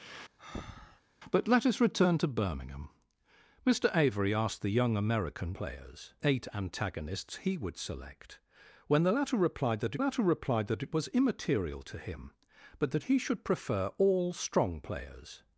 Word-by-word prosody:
But - - +2
let 250 +1 +5
us 245 -1 +3
return 180 -6 +5
to 170 - +2
Birmingham. 75 - -5 0.8
Mister 250 -1 +4
Avery 105 -11 +3
asked 110 -1 -1
the 100 - -1
young 120 +1 +2
American 100 -4 -2
players 95 - -10
eight 135 -5 +2
antagonists 95 -2 -5
he 190 -1 -2
would 85 - -7
select; - - -10 0.5
when 150 +2 +5
the 180 - +4
latter 275 +4 +1
replied 140 - +1
that - - -2
latter 270 -1 0
replied 130 - +1
that 115 +5 -2
it 150 - -13
was 160 -2 0
immaterial 100 - 0
to - - -12
him, 70 +1 -11 0.5
but - - -1
that 155 - -3
he 270 - +6
should 250 -3 -3
prefer 100 - -1
all 185 -2 +4
strong 85 - 0
players. - - -11
135 Hz, 150 wpm, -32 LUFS, -, 0.8 s, he